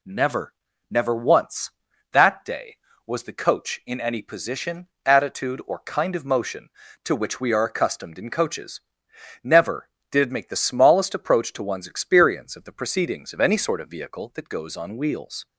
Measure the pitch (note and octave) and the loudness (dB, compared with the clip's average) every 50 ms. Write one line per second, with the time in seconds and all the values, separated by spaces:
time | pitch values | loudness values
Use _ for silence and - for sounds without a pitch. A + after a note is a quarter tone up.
0 | _ F#2+ F#2+ A2+ C3+ D3 B2+ G#2 D#2 - _ _ _ _ _ _ _ _ G#2 A#2+ | _ -10 -2 0 0 0 0 -4 -6 -6 _ _ _ _ _ _ _ _ -2 0
1 | A#2 A#2 A#2+ A#2 A#2 C3 E3 C3+ - _ - - - - _ _ _ _ _ _ | 0 2 -2 0 4 4 4 4 4 _ -12 -12 -12 -12 _ _ _ _ _ _
2 | _ _ - C3+ D#3 F#3+ - - _ - E2+ C2 A1 - - _ _ _ _ _ | _ _ 6 6 6 6 4 -2 _ -8 -8 -8 -10 -14 -20 _ _ _ _ _
3 | _ - A#2+ A#2 - - - - - E3+ C#3 - _ - - - _ B2 B2 B2+ | _ -6 -6 -6 -6 -10 -12 0 0 0 0 0 _ -10 -12 -10 _ -10 -8 -6
4 | A#2 A#2+ A#2+ A2 - - G#2+ F#2+ - A#2 C3 - - E3+ E3+ F3 F3+ _ _ _ | -4 -4 -6 -6 -8 -10 -12 -10 -8 -8 -8 -6 -6 -8 -8 -8 -14 _ _ _
5 | _ C3+ C#3 C#3 C#3+ C#3 _ - C#3 C3 B2+ C3 - - - - _ - - D3+ | _ 4 4 4 4 2 _ -6 -6 -6 -6 -8 -8 -8 -10 -8 _ -6 -4 -2
6 | D#3+ F#3+ F3 E3+ C3 C3+ C3 B2 G#2+ - - - - _ _ _ - - - _ | -2 -2 -4 -6 -2 0 0 0 0 -4 -8 -12 -14 _ _ _ -20 -20 -20 _
7 | _ - D#3 A2+ G#2+ G2 - - C3 A#2+ A2 G#2+ A2+ A2+ _ - C3 - - - | _ -2 -2 -2 0 -4 -4 -4 -2 0 2 2 0 0 _ 0 0 0 0 -6
8 | - E2+ D#2+ F2+ G#2 A#2 - E3 E3+ D3+ - - - - - - _ _ _ _ | -10 -14 -12 -12 -12 -8 -2 -2 -2 -2 -2 -10 -12 -12 -16 -18 _ _ _ _
9 | _ _ _ - - - - _ _ B2 D#3+ E3 D#3 - E2 C2+ - _ _ _ | _ _ _ -20 -20 -20 -20 _ _ 6 6 6 6 4 -6 -8 -10 _ _ _
10 | _ _ - C#3+ C#3 B2 C3 A2+ - _ G2+ - - - B2+ B2 C3 C#3+ E3+ G3 | _ _ 2 2 2 2 -2 -8 -6 _ -6 -4 -4 -4 2 6 6 8 8 6
11 | F#3 - - E3 _ - C#3 A#2 A2+ - _ - G#2 G2 G2 F#2+ F2 F2 _ - | 2 -2 -6 -8 _ 2 2 2 2 -2 _ -8 -6 -4 -4 -6 -8 -10 _ -10
12 | - _ F#3 F3+ E3+ C#3 F#2 C#2+ - - - F2+ _ - _ - B2+ - - F#3 | -2 _ 6 6 6 6 4 -2 -10 -16 -18 -16 _ -20 _ -8 -8 -4 -2 -2
13 | F3 C3 G2 D2 C2+ - - D#2+ A2 D3+ G#3+ G#3 - - G2+ E2 D#2 _ F2 D#2+ | -2 -2 -4 -8 -8 -14 0 2 2 2 2 0 0 -2 -2 -4 -4 _ -10 -12
14 | C#2+ C2+ - F2+ G2+ A#2+ _ - C#3+ _ G2+ E2 D#2 E2 - F2 E2 F#2 G#2+ A#2+ | -10 -10 -10 -10 -10 -10 _ -14 -12 _ -8 -6 -6 -8 -10 -10 -10 -8 -6 -4
15 | D3 D#3 B2 D#2+ B1+ _ - - - _ _ | -4 -4 -4 -4 -8 _ -14 -14 -14 _ _